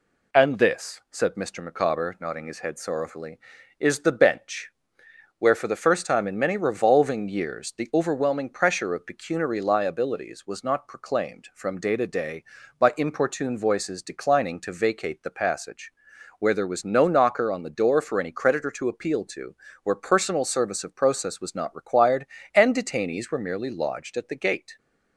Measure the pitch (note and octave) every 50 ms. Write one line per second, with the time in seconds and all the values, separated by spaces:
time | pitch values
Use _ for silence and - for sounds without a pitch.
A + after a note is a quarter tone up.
0 | _ _ _ _ _ _ - C#3 C3+ D3 C3 G2+ A#2+ G2 - - - - - -
1 | _ _ - - A#2 F#2 - G2+ F#2+ - - - F2 E2+ _ - G2 E2 D#2 D#2
2 | E2+ F2 F2+ _ E2+ E2 D#2+ D#2 D#2 D#2+ D#2+ - - E2 D#2 - - - E2+ D#2
3 | D#2+ D#2+ - D#2+ D#2+ D#2 E2 _ _ - - - - _ _ _ - - D#3+ -
4 | - E3 C3 A2+ C3+ G#2+ C#2 - _ - - - - - _ _ _ _ _ _
5 | _ - - - - _ _ _ - A2+ A2+ - - G#2+ G#2+ - - E3 F3 F3
6 | - - C#3+ A2+ G#2 G2 F#2+ G#2+ C3 D#3+ G3 G#3 F3+ C3+ G#2+ G2 A2+ A2 B2+ D3
7 | D3 C3 C3 A2 G#2 G2 G2 G2+ F2 D2 B1+ A1+ - - _ - A#2 - - D#3+
8 | E3 E3+ D3+ B2+ C#3+ C#3+ C#3 C#3+ C3+ B2 - - F3+ F3+ F3+ - - F#2 F2 E2+
9 | _ - A#2 _ - - D#3+ E3 E3 C3+ A#2 G#2 G2 G2+ G#2 G#2+ G#2 F#2 E2+ A2+
10 | B2 C#3 A#2 D#2+ C2 G#1+ A1+ - _ G2 G2 - - B2+ C#3 D3 _ - - -
11 | - - C#3 A#2+ F2+ C#2 A1+ G1+ - - _ - - G2 F#2+ F2+ F#2 G#2 G#2+ A2+
12 | A#2+ F#2 - F#2 D#2+ D2+ D#2+ E2 _ - - - - - _ _ B2 B2 - -
13 | C#3+ D3+ D3 - C#3+ C3 - - C#3+ B2+ B2 G#2+ G#2+ A2 G#2 G2 - - F#2+ F2+
14 | - - F2 - - C#3 C#3+ C#3+ A#2 F2 E2+ F2 - G#2 F2+ F2 A2+ A2+ A2 -
15 | - E2+ D2+ _ _ F2+ _ - G#2+ F#2 D#2 - - - - - - - _ _
16 | _ - - - - - _ _ G#2 G#2+ G#2+ G2+ G2 F2+ F2+ - - G2 G#2 B2
17 | D3 F3+ E3 C#3 B2+ A#2+ - - A#2 A2 G2 F2+ E2 D#2 D2+ - A2 A#2 C#3 D3+
18 | D3 - A#2 G2 F2 E2 E2 - - C3 C#3 D3+ D3 C#3 - - C#3+ A#2+ A#2 _
19 | - D#3+ D#3 A#2 F#2 - - C2+ B1+ B1+ - _ - - - _ _ G2+ - G3
20 | - - F#3 F#3+ - - F#3 D3+ B2+ - - C3+ A#2+ G2+ G2 - - F#2 _ -
21 | C3+ C3+ C3+ - - F#2+ - - - - _ F2+ D#2+ - _ D#2+ _ - - A#2+
22 | A#2+ B2 C3 C3+ C#3 _ - - - - - G#3 G#3+ B3+ A#3+ B3+ A#3+ - - A#2+
23 | G2 F2 E2 F#2+ A#2+ - D#3+ C3+ G#2 F2+ F2+ G2 A#2+ C3+ A2+ E2 D2+ C#2+ B1+ A1+
24 | - - - A#2+ - _ D3 C3+ - F#3+ F#3 - _ - - _ _ _ _ _
25 | _ _ _